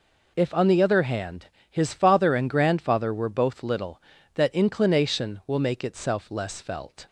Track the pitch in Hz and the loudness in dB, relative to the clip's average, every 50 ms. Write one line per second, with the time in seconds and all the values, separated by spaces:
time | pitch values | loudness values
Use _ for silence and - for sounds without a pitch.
0 | _ _ _ _ _ _ _ - 175 - - 160 185 190 185 175 190 190 208 190 | _ _ _ _ _ _ _ -2 -2 0 2 2 4 4 4 4 4 4 4 2
1 | 156 127 127 107 95 87 87 87 - - _ _ _ _ _ 165 160 - - _ | 2 0 -4 -4 -6 -8 -12 -14 -18 -20 _ _ _ _ _ -2 -2 -2 0 _
2 | - 185 196 190 190 170 135 123 131 127 143 147 147 160 170 165 - 135 117 113 | 4 4 6 6 4 2 2 2 0 0 0 2 2 2 2 0 0 0 0 0
3 | 113 113 110 107 113 113 104 123 123 131 - - - 117 120 104 101 87 85 _ | 0 -4 -4 -4 -6 -4 0 0 0 0 -2 -6 -6 -6 -4 -4 -6 -10 -12 _
4 | _ _ - _ _ _ _ - 151 - - 170 196 214 - - 214 190 170 147 | _ _ -20 _ _ _ _ 0 0 0 2 0 0 0 2 0 2 4 4 2
5 | 147 - - - 127 107 104 98 _ - 139 139 139 127 123 _ - 117 - - | 2 0 -2 -6 -6 -8 -8 -12 _ -4 -2 -2 0 -2 -2 _ -6 -10 -10 -6
6 | - 131 110 104 - - 107 107 98 98 - - - - 95 76 65 - _ - | -4 -4 -4 -4 -6 -8 -8 -8 -8 -8 -10 -14 -12 -10 -10 -10 -12 -14 _ -20
7 | - _ | -20 _